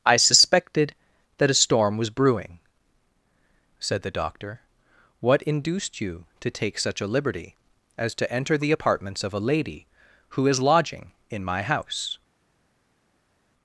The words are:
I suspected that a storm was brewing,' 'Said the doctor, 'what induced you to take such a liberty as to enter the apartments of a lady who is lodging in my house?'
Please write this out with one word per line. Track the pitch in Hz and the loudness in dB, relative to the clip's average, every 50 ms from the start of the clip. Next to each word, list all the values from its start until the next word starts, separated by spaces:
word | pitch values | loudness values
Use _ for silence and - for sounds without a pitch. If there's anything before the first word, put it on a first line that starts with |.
| _ | _
I | 117 120 | 6 4
suspected | 117 - - - - - - - 180 - - - 156 151 147 - _ _ _ _ _ _ _ _ | 6 6 6 6 6 6 6 4 2 2 0 0 0 0 0 -4 _ _ _ _ _ _ _ _
that | - 143 135 | 0 2 2
a | 135 - | 4 2
storm | - - 135 117 107 101 104 | 2 2 4 2 2 2 0
was | 110 117 107 | -2 -4 -4
brewing,' | 107 - 135 135 120 98 85 87 87 85 _ _ _ _ _ _ _ _ _ _ _ _ _ _ _ _ _ _ _ _ _ _ _ _ | -2 2 2 2 2 0 -6 -12 -18 -20 _ _ _ _ _ _ _ _ _ _ _ _ _ _ _ _ _ _ _ _ _ _ _ _
'Said | - - 107 101 - | -6 -4 -4 -4 -4
the | 104 | -6
doctor, | - 90 80 76 - - - 101 110 - _ _ _ _ _ _ _ _ _ _ _ _ | -4 -4 -4 -6 -6 -10 -16 -16 -16 -18 _ _ _ _ _ _ _ _ _ _ _ _
'what | - 120 139 147 | 2 2 2 2
induced | - 151 147 147 135 165 170 196 - - - - | 2 -2 -4 -2 -2 -4 -4 -4 -6 -10 -8 -8
you | 110 92 85 85 85 _ _ _ | -8 -8 -8 -10 -16 _ _ _
to | - - | -8 -8
take | - - 113 104 - - | -4 -4 -4 -4 -4 -4
such | - 107 98 - | -6 -6 -4 -4
a | 110 98 | -6 -2
liberty | 113 139 143 131 95 85 85 95 _ _ _ _ _ _ _ _ _ - | -2 -2 -2 -2 -6 -6 -12 -14 _ _ _ _ _ _ _ _ _ -6
as | 117 117 - | -6 -6 -4
to | - 120 - | -4 -4 -4
enter | 120 123 139 - 160 143 | -2 -4 -2 0 -2 0
the | 147 147 | 2 0
apartments | 156 - - 123 98 - 92 98 98 - - | -2 0 2 0 0 0 -2 -10 -8 -6 -6
of | 98 | -4
a | 98 101 104 | -4 -2 -2
lady | 123 151 160 143 - 76 - _ _ _ _ _ _ _ _ _ _ | 0 0 0 -2 -6 -10 -14 _ _ _ _ _ _ _ _ _ _
who | - 135 131 | -4 0 0
is | 139 139 131 | 2 2 2
lodging | 127 143 156 170 156 - - - - - _ _ _ _ | 2 4 4 4 2 0 -10 -14 -18 -20 _ _ _ _
in | 117 104 95 | -12 -8 -6
my | 92 90 95 | -4 -4 -4
house?' | 101 113 151 117 - - - - - - - _ _ _ _ _ _ _ _ _ _ _ _ _ _ _ _ _ _ _ _ _ _ _ _ _ _ _ _ _ | -2 -2 -4 -4 -4 -8 -10 -10 -8 -10 -12 _ _ _ _ _ _ _ _ _ _ _ _ _ _ _ _ _ _ _ _ _ _ _ _ _ _ _ _ _